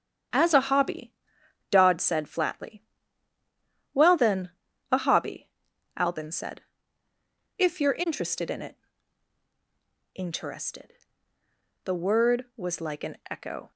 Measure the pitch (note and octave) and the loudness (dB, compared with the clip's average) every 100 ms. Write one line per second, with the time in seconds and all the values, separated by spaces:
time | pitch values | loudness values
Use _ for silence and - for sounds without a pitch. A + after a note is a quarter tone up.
0 | _ _ _ B3 E4 C#4 B3+ C#4 - - | _ _ _ 0 4 4 4 0 0 -4
1 | - _ _ _ _ _ _ G3 F#3 E3+ | -14 _ _ _ _ _ _ 6 6 4
2 | - D#3+ D3+ - C#3+ - - A3 _ _ | -2 -4 -4 -4 -4 -4 -14 -16 _ _
3 | _ _ _ _ _ _ _ _ _ C4 | _ _ _ _ _ _ _ _ _ 4
4 | E4 F4 A3+ F#3+ F3+ _ _ _ _ C4 | 6 6 4 2 -6 _ _ _ _ 0
5 | C#4 G3 - - _ _ _ _ _ - | 4 2 2 -12 _ _ _ _ _ -4
6 | F3 E3+ D#3 - - - _ _ _ _ | -2 -2 -8 -8 -8 -12 _ _ _ _
7 | _ _ _ _ _ - F4+ - F#3+ - | _ _ _ _ _ -2 -2 2 -2 0
8 | F4 - E3+ - E3+ D3 D3 - _ _ | -4 -2 -4 -4 -6 -6 -10 -14 _ _
9 | _ _ _ _ _ _ _ _ _ _ | _ _ _ _ _ _ _ _ _ _
10 | _ - F3+ - D3+ D#3+ - - - _ | _ -6 -6 -6 -8 -8 -12 -12 -20 _
11 | _ _ _ _ _ _ _ _ - F3+ | _ _ _ _ _ _ _ _ -6 -4
12 | F3+ A3 A#3 A#3+ B3 - F3+ - D#3+ D3+ | 0 2 2 0 -4 -8 -6 -4 -6 -6
13 | D#3+ - - - - D2 - | -8 -10 -12 -10 -8 -10 -10